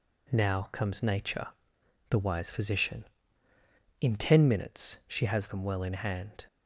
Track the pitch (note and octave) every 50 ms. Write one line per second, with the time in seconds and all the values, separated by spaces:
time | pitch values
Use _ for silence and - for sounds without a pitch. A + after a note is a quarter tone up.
0 | _ _ _ _ _ - - A2+ G#2 G2+ F#2+ F#2+ G2 - - - A2 G2+ F#2+ -
1 | - A2 G2 G2+ - - - - - - _ _ _ _ _ _ _ _ _ _
2 | _ _ - G#2+ F#2+ G2 E2+ E2+ E2+ - - - G#2 G#2 G#2 G2 - - - A2+
3 | - - _ _ _ _ _ _ _ _ _ _ _ _ _ _ _ _ _ _
4 | - B2+ A2 G#2 - - D#3+ D#3+ D3+ C#3 A2 F#2+ - A2 _ - - - - -
5 | _ _ - - B2 G2 A2+ G#2+ G2 - - F#2+ F#2+ G2+ G2 F#2 F#2 F#2 F#2 F2
6 | - G#2+ F#2 F2+ F2+ G#2 - - - - _ _ _